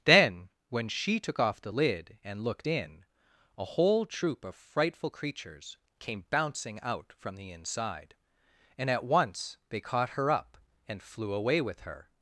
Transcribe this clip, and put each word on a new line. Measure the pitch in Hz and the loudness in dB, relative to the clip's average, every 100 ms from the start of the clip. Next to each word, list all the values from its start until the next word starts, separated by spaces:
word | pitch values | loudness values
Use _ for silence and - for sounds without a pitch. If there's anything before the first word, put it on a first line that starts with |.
Then, | - 185 143 87 92 _ _ | 10 8 8 0 -14 _ _
when | 120 110 | -4 -2
she | - - 220 | -4 0 0
took | - 147 | 0 2
off | 113 - | 0 0
the | 107 | -4
lid | 110 147 90 90 - | 2 2 0 -8 -14
and | 101 101 | -10 -4
looked | 113 - 151 | -4 -4 -4
in, | 156 78 78 _ _ _ _ _ - | -4 -4 -14 _ _ _ _ _ -10
a | |
whole | 95 - 180 220 220 | -4 4 4 4 0
troop | - 175 127 | -2 -2 -2
of | 92 | -10
frightful | - - 147 160 - 151 | -14 -4 0 0 0 -8
creatures | - 147 - 90 76 - - _ _ | -4 -8 -8 -14 -16 -18 -20 _ _
came | - 107 90 | -10 -10 0
bouncing | 143 156 - 120 107 | 0 0 -4 -10 -8
out | 123 101 - - | -6 -6 -8 -12
from | 107 95 | -10 -10
the | 95 | -12
inside, | 85 85 - 110 80 - - _ _ _ _ _ - | -12 -8 -6 -4 -6 -14 -20 _ _ _ _ _ -4
and | 131 | 0
at | 123 | 0
once | 120 165 120 - - - _ | 4 4 4 -4 -12 -12 _
they | 110 | -8
caught | - 123 123 | -2 0 0
her | - 139 | 0 2
up | 151 - - _ _ - | 0 -2 -20 _ _ -12
and | 104 | -10
flew | - - 107 | -10 -8 -4
away | 101 113 165 | 0 2 2
with | 117 90 | 0 -6
her. | 87 71 - _ | -12 -12 -16 _